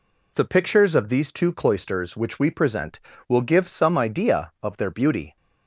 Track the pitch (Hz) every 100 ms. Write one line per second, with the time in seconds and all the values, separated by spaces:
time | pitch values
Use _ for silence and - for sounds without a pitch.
0 | _ _ _ - - 180 175 208 202 156
1 | 104 127 151 - 175 175 127 101 - 95
2 | 87 107 113 - 143 - 151 104 78 -
3 | - - _ 123 123 165 180 - 160 170
4 | 113 110 220 87 - _ 104 - 101 98
5 | 143 110 73 _ _ _